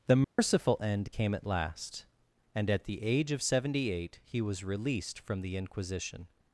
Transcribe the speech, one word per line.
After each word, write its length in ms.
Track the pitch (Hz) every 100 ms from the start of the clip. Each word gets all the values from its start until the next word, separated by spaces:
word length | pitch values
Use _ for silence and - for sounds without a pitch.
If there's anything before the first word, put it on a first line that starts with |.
| -
The 80 |
merciful 600 | 127 135 - 226 190 - -
end 300 | 107 101 101
came 240 | - 107
at 120 | 101 101
last, 600 | 92 78 - - - - _ _ _ _ 107
and 140 | 104
at 160 | 101 -
the 160 | 101
age 280 | 107 131 151
of 100 | 139
seventy 500 | - 131 139 143 127
eight 280 | 87 85 -
he 160 | - 120
was 240 | 104 92
released 560 | 95 101 123 117 - -
from 220 | - 98
the 160 | 92 95
Inquisition. 720 | 95 - 90 92 - 82 85 _ _